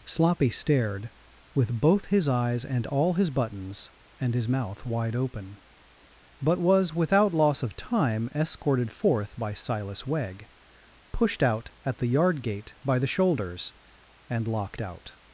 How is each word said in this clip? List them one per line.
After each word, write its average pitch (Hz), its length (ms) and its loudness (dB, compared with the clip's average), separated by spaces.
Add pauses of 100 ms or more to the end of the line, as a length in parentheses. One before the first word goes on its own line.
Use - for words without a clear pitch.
Sloppy 160 440 2
stared, 113 640 0 (420)
with 117 260 2
both 175 280 4
his 196 200 2
eyes 120 380 0
and 123 220 -2
all 151 260 0
his 175 160 2
buttons, 104 640 -4 (280)
and 123 140 0
his 117 160 -2
mouth 123 360 -4
wide 113 300 -2
open; 104 440 -6 (840)
but 160 180 2
was 180 360 4
without 185 400 2
loss 151 260 4
of 110 140 -4
time 120 580 0
escorted 139 560 0
forth 117 480 0
by 107 160 -4
Silas 104 540 -4
Wegg, 107 400 -4 (640)
pushed - 320 0
out 117 260 0 (160)
at 135 140 -2
the 123 80 0
yard 151 340 2
gate 104 320 -6 (100)
by 131 140 2
the 127 100 0
shoulders, 117 680 -2 (540)
and 113 200 -2
locked 110 340 -4
out. 92 360 -10 (180)